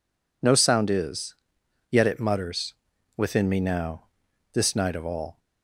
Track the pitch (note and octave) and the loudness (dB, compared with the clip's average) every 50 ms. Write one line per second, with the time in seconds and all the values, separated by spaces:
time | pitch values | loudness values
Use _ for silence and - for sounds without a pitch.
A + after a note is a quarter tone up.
0 | _ _ _ _ _ _ _ _ - B2 C3 C3 - - B2 A2+ G#2+ G2+ G2 F#2+ | _ _ _ _ _ _ _ _ 4 4 4 6 4 4 4 2 2 2 0 0
1 | E2 C#2 - - - - - _ _ _ _ _ _ _ _ _ _ _ - A#2 | -2 -4 -8 -10 -12 -14 -16 _ _ _ _ _ _ _ _ _ _ _ 2 4
2 | A2+ A2 - - A#2 G#2+ G#2 G2 F#2 E2+ E2+ - - - _ _ _ _ _ _ | 4 4 2 0 -2 -2 -2 -2 -2 -6 -8 -8 -10 -10 _ _ _ _ _ _
3 | _ _ _ - G#2+ - - A2 G2+ F#2+ G2 F#2+ F#2 F#2 F2+ F2 E2 D#2+ D#2+ - | _ _ _ -4 -4 0 2 2 2 2 0 0 0 0 -2 -2 -4 -6 -8 -12
4 | _ _ _ _ _ _ _ _ _ _ _ A#2+ G#2+ - - A2 F#2+ F#2 E2+ E2+ | _ _ _ _ _ _ _ _ _ _ _ -2 -2 0 0 -2 -2 -2 -4 -6
5 | D#2+ E2+ F2 D#2+ D#2+ E2 - _ _ _ _ _ | -8 -8 -6 -6 -8 -10 -12 _ _ _ _ _